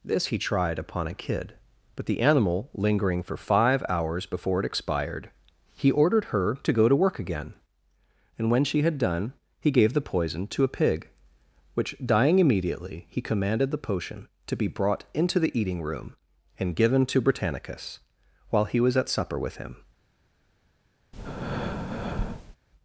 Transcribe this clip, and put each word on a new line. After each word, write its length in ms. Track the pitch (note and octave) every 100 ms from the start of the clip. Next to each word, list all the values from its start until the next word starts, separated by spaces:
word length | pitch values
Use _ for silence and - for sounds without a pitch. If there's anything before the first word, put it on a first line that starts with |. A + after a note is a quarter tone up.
This 240 | G2 F#3 -
he 100 | G2+
tried 400 | - G2 F2 E2
upon 260 | - F2
a 80 | D#2+
kid: 400 | D#2 - G2+ - - _ _ _
but 120 | - -
the 140 | G#2
animal 500 | B2+ D3+ G2 F2 B2+
lingering 480 | - G#2 G#2 F#2+ F2
for 160 | - F2
five 460 | - G#2 A#2+ C3 -
hours 380 | F2 D#2+ E2+
before 340 | - F2+ F#2+ F#2
it 60 |
expired, 640 | - - - D2 D2 E2 - _ _ _ _
he 160 | - C3+
ordered 420 | C#3+ D#3+ A3 -
her 220 | G#2+ F#2
to 180 | C3 -
go 160 | A2+ A2+
to 60 |
work 240 | C#3 F#3 -
again; 340 | F#2 D#2 - - _ _ _ _ _ _ _
and 140 | - A2+
when 140 | A#2+
she 180 | C#3+ D3
had 160 | D#3 D3
done, 360 | A2 E2+ A2 - _ _
he 100 | D3+
gave 240 | C3 A2
the 80 | D3
poison 460 | - F2+ E2 E2 G2
to 160 | -
a 120 | C3+
pig, 340 | - D3 D#2+ - _ _ _ _ _ _
which 200 | - D3 -
dying 360 | B2 A2 C3+ F#3+
immediately, 680 | E3+ G2+ F2 D2 D#2+ - -
he 100 | -
commanded 480 | - G#2 G2 A2 C3+
the 80 | D3
potion 500 | - F#2 - G#2 - _ -
to 80 |
be 120 | - G2+
brought 360 | - G2 G2+ -
into 260 | - F3 F3
the 120 | D#3+
eating 300 | A#2+ F#2+ F2
room 320 | D2+ C#2+ G#1+ - _ _ _ -
and 180 | F#2
given 300 | E2 A2+ C3+
to 160 | C3 C3
Britannicus, 760 | A#2+ - F#2 C#2 - - - - _ _ _ _ -
while 160 | G#2+
he 140 | G#2 A#2+
was 180 | B2 C3
at 100 | -
supper 300 | - F2 C#2+
with 200 | C2 -
him. 280 | - B1 _ _ _ _ _ _ _ _ _ _ _ _ _ - - - - - - - - - - - - - - - _ _